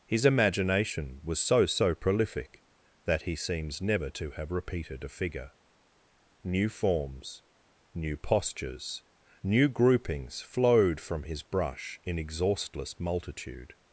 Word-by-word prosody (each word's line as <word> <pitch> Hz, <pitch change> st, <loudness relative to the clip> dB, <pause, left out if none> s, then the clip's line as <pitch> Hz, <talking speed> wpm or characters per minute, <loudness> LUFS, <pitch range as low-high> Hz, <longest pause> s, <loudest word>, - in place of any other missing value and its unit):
His 115 Hz, +4 st, +1 dB
imagination 95 Hz, -, +3 dB
was 80 Hz, 0 st, 0 dB
so -, -, +6 dB
so -, -, +3 dB
prolific 105 Hz, +3 st, -1 dB, 0.4 s
that -, -, +1 dB
he 85 Hz, -2 st, -3 dB
seems 80 Hz, -1 st, -4 dB
never 105 Hz, +2 st, 0 dB
to 75 Hz, -4 st, -7 dB
have 75 Hz, +2 st, -9 dB
repeated 85 Hz, -6 st, -6 dB
a -, -, -8 dB
figure. -, -, -6 dB, 0.9 s
New 95 Hz, +4 st, +1 dB
forms, 70 Hz, -10 st, -2 dB, 0.5 s
new 80 Hz, -3 st, -4 dB
postures, -, -, -2 dB, 0.4 s
new 115 Hz, +9 st, +5 dB
groupings 120 Hz, -, +2 dB
flowed 120 Hz, -10 st, +4 dB
from 80 Hz, -2 st, -6 dB
his 80 Hz, -2 st, -7 dB
brush -, -, -4 dB
in 85 Hz, -2 st, -4 dB
exhaustless 80 Hz, +6 st, -2 dB
multitude. 85 Hz, -7 st, -6 dB
90 Hz, 120 wpm, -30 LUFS, 80-105 Hz, 0.9 s, so